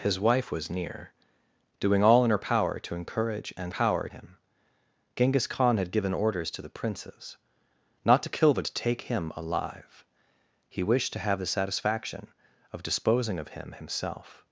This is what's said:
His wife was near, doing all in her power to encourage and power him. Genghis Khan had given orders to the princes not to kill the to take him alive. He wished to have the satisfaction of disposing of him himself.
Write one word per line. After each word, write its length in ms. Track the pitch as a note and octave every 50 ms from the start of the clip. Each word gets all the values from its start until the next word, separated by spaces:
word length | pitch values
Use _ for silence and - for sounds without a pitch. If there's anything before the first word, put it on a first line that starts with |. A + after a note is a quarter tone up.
His 180 | - G#2 F#2 F#2
wife 320 | G2 A2+ A#2+ C3 B2 -
was 160 | F2 E2 D#2
near, 460 | - F2+ F#2 F2 - - - - - _ _ _ _ _ _ _ _ _ _ _ _ _ _
doing 240 | - G2+ G2+ G2 G2+
all 220 | A2 A#2 B2+ B2
in 60 | A#2
her 80 | A2 G2
power 400 | - - A#2+ A2+ G2 E2+ E2 F#2
to 160 | - - F2
encourage 580 | F2 F2 - - - A2+ A#2 G#2+ G#2+ - - -
and 160 | - F2+ F2+
power 400 | F#2+ - A#2+ A2 F#2 E2+ E2+
him. 300 | F2+ - - - - F#2 _ _ _ _ _ _ _ _ _ _ _ _ _ _ _ _
Genghis 320 | - B2+ C3 C3 C3 -
Khan 300 | - - - B2+ B2 A#2
had 160 | G#2 F#2+ F2
given 220 | F#2+ G#2+ F#2+ F#2+ F#2+
orders 360 | E2 G#2 A2 G2 F2+ E2 -
to 100 | - -
the 80 | - -
princes 680 | _ - - A2+ G2+ - - - - _ - - - _ _ _ _ _ _ _ _ _ _ _ _ _ _
not 180 | A2+ A#2+ C3+ -
to 60 | D3+
kill 240 | - - D#3+ D3+ C3
the 80 | G2 E2
to 80 | -
take 300 | _ - - A#2+ A#2 -
him 280 | - - B2 G#2 E2 D#2+ -
alive. 680 | - E2 D#2+ E2+ E2+ E2 E2 E2 - - _ - - _ _ _ _ _ _ _ _ _ _ _ _ _ _
He 120 | - G2
wished 300 | F2+ F#2+ A#2 C3 - -
to 60 | - G2+
have 200 | F#2 G#2+ G2 F#2+
the 60 | F#2
satisfaction 840 | - - G2 G2 G2 - - - G#2+ A2 A2 - - - E2 - - _ _ _ _ _ _ _ _
of 80 | - F2
disposing 580 | F2 - - - _ A2 A#2 B2+ A#2+ A2 F#2+ E2
of 100 | D2+ -
him 260 | - D#2+ D#2 D2+ -
himself. 640 | - D#2+ D#2+ - - - F2+ E2 G2+ - - - - _ _